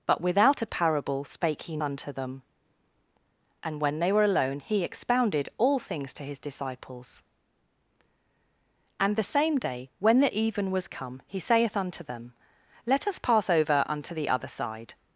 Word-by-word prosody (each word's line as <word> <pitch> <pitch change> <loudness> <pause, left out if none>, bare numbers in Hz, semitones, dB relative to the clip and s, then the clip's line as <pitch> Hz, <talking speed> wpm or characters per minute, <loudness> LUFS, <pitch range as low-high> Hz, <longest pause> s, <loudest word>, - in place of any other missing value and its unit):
But - - +2
without 200 +11 +5
a - - 0
parable 150 -8 0
spake 155 +1 -1
he 160 -2 -7
unto 145 -1 -4
them: 130 -1 -7 1.2
and 155 -2 -5
when 145 +1 0
they 175 +3 +2
were 210 0 +5
alone, 140 -9 +2
he 200 +6 -1
expounded 220 - 0
all 270 +4 +3
things 150 - -6
to - - -9
his 140 0 -8
disciples. 130 -3 -9 1.8
And 200 +1 +2
the 220 - +1
same 290 +6 +2
day, 125 - -6
when 225 +5 +6
the 280 0 +4
even 210 -3 0
was 185 -1 -1
come, 130 0 -9
he 195 - -6
saith 230 +3 +3
unto 180 -3 -3
them: 120 -3 -11 0.5
"Let 270 - +2
us 400 - -1
pass 220 -5 +3
over 155 -4 +4
unto 150 +3 -5
the 155 -2 -3
other 125 - 0
side." 110 +1 -6
165 Hz, 160 wpm, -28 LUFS, 140-215 Hz, 1.8 s, when